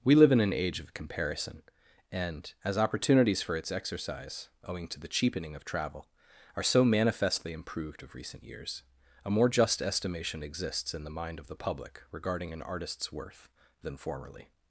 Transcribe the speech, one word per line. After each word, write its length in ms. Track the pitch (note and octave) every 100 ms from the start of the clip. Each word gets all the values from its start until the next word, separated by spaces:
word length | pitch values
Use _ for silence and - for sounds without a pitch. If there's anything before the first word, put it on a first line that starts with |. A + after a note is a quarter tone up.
We 120 | B2+
live 160 | D3+ D3+
in 100 | B2+
an 120 | G2+
age 260 | D#2+ F2+ E2+
of 160 | C#2+
comparison, 680 | - D2+ - D#2 - - - _ _ _ _ _
and 400 | F#2 F2 D2+ - -
as 100 | -
opportunities 680 | G2+ A2 G#2+ - C3+ A#2 F#2+
for 120 | -
its 160 | E2 -
exercise, 800 | F#2 - E2+ - C#2 C2+ - - _ -
owing 200 | F2+ E2+
to 120 | D2
the 80 | E2
cheapening 460 | - B2 F#2 D#2+
of 100 | D2+
travel, 440 | - E2+ D2+ D2 - _ _ - -
are 80 | -
so 200 | - B2+
manifestly 720 | B2+ G#2+ A2+ - F#2+ - E2+
improved 480 | D#2+ - E2 D#2 -
of 140 | D#2
recent 280 | - - -
years, 380 | - G#2+ G#2+ - _ _ _ _
a 60 | G2+
more 180 | G#2 B2
just 320 | A#2+ A2+ -
estimation 640 | - - F#2+ E2+ - D#2+
exists 540 | D2 D2+ E2+ - -
in 80 | D#2
the 80 | D2+
mind 260 | D#2+ E2 E2
of 80 |
the 100 | D#2
public 460 | - - D2 - - -
regarding 400 | D#2+ F#2+ F2+ E2+
an 120 | D#2+
artist's 480 | - F2+ E2+ - -
worth 360 | D2+ - - - _ _ _
than 120 | D#2
formerly. 560 | C#2+ D#3 C3+ - - - _ _